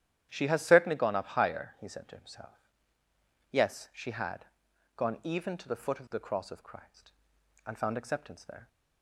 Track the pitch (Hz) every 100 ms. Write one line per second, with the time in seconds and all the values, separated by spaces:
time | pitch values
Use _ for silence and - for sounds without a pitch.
0 | _ _ _ - 139 156 - 175 175 147
1 | 113 101 - - 95 80 - - 104 -
2 | - - - - - _ _ _ _ _
3 | _ _ _ _ _ 135 104 - - -
4 | 127 113 90 - - _ _ _ _ -
5 | 113 113 165 170 180 180 135 117 - 135
6 | 127 107 - 98 - 92 - - - _
7 | - _ _ _ _ _ - 113 110 120
8 | - 143 - 87 - - 113 _ _ _